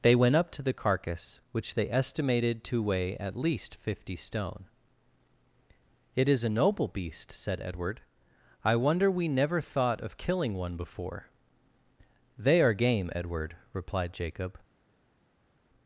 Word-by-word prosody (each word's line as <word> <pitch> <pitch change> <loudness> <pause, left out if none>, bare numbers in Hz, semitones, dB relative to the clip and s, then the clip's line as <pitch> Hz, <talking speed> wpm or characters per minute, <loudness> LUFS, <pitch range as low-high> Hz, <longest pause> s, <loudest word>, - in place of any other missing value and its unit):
They 120 +1 +9
went 125 +3 +6
up 170 +1 +4
to - - -4
the 135 -2 0
carcass, 95 -6 -2
which - - -3
they - - +1
estimated 125 -3 +2
to 120 -2 0
weigh 95 -3 0
at 95 -1 -6
least 160 +5 -1
fifty 100 -3 -6
stone. 75 - -5 1.5
"It 130 +1 +3
is 140 -4 +5
a 115 - +2
noble 155 - +3
beast," 85 -5 -7
said - - -3
Edward; 90 +2 -5 0.6
"I 110 +2 +5
wonder 155 +11 +4
we 180 -3 +1
never 150 +4 +2
thought 125 -5 0
of - - -9
killing 175 - -1
one 90 -2 -5
before?" 85 -1 -8 1.1
"They 165 +6 +6
are 115 - +7
game, 110 -6 +2
Edward," 85 -2 -5 0.2
replied 90 -2 -4
Jacob. 90 +2 -6
115 Hz, 140 wpm, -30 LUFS, 90-135 Hz, 1.5 s, They